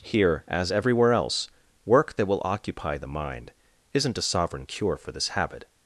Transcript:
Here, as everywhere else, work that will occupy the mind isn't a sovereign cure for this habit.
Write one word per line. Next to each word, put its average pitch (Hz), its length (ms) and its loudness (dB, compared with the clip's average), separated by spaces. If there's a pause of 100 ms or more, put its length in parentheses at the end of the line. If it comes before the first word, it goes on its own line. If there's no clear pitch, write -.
Here, 87 460 2
as 87 240 -2
everywhere 117 420 4
else, - 360 -2 (380)
work 131 300 4
that 107 100 0
will 98 160 0
occupy 90 540 -4
the 67 100 -10
mind 67 460 -8 (400)
isn't 135 260 0
a - 40 -4
sovereign 85 440 -2
cure 90 300 -2
for - 140 -12
this 73 180 -6
habit. - 360 -4 (200)